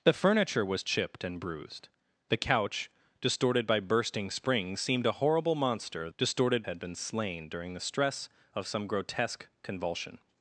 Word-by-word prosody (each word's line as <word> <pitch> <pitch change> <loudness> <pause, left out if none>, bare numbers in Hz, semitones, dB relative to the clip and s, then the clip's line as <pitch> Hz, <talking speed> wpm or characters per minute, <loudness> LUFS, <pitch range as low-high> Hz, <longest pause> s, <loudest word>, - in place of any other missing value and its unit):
The 165 - +8
furniture 190 - +4
was 95 -1 -1
chipped - - -1
and 90 -1 -5
bruised; 85 -4 -9 0.4
the - - +4
couch, - - +1 0.3
distorted 125 -3 +3
by 110 -2 +5
bursting 105 -1 0
springs, 100 -7 0
seemed 125 -2 +2
a 115 +2 +1
horrible 160 +3 +4
monster 120 - -2
distorted 125 -2 +3
had 85 -4 -7
been 90 -1 -8
slain 90 -9 -4
during 85 +2 -7
the 90 - -9
stress 140 -1 0 0.2
of - - -5
some 105 -2 -3
grotesque 100 -2 -2 0.2
convulsion. 85 -3 -5
110 Hz, 155 wpm, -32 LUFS, 90-130 Hz, 0.4 s, The